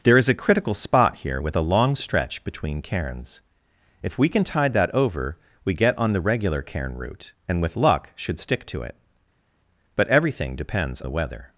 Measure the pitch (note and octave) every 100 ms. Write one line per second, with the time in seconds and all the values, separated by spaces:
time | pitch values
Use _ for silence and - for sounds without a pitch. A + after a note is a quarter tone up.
0 | B2 B2 A#2+ B2 - G3 - G#2 - C3+
1 | A2+ - - C2 D2+ E2+ D#2+ G2 B2+ C#3
2 | - E2+ C2+ - - - D#2 D2 - F#2+
3 | C#2+ B1+ C2 - _ _ _ _ _ _
4 | F#2+ - C3 G#3+ F#3 D#3 C#3+ G#2+ F2+ C3
5 | C3+ D#2+ C2 D#2+ _ _ - E2+ A2+ B2
6 | A2+ G2 F2 A#2 G2 D2+ - - C2 B1+
7 | B1 - - _ - F2 E2 - C#3+ D#2
8 | - - - E2 - B2+ - - A#1 -
9 | _ _ _ _ _ _ _ _ _ -
10 | - C#3 D#3+ - C2+ C2 D#2 G#2 C#2 B1+
11 | C2 D#2 D2 A1+ -